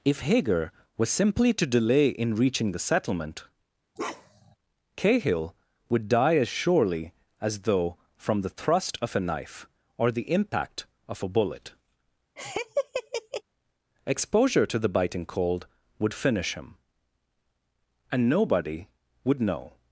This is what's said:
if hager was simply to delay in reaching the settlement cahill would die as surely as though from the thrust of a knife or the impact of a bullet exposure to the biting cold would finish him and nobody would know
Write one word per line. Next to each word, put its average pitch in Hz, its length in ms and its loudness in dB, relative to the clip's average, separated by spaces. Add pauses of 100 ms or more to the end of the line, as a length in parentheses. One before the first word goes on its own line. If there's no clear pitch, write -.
if 143 180 0
hager 123 500 0 (260)
was 113 120 2
simply 220 440 2
to - 120 0
delay 123 440 4
in 117 260 -2
reaching 113 360 0
the 87 80 -6
settlement 90 680 -2 (1500)
cahill 110 600 0 (340)
would 113 180 2
die 127 300 4
as 123 100 2
surely 95 680 0 (260)
as 107 220 -4
though 92 360 0 (200)
from 104 240 -2
the 92 80 -4
thrust - 520 -2
of 117 140 -6
a 104 40 2
knife 80 480 -6 (300)
or 117 140 2
the 117 200 -6
impact 165 540 -2 (220)
of 107 140 -8
a 98 60 -4
bullet 92 460 0 (2250)
exposure 208 600 2
to - 120 -4
the 110 100 0
biting 90 380 0
cold 90 400 -2 (320)
would 107 160 0
finish 107 400 -2
him 69 220 -16 (1400)
and 123 180 2
nobody 95 580 0 (360)
would 127 180 0
know 76 320 -2 (180)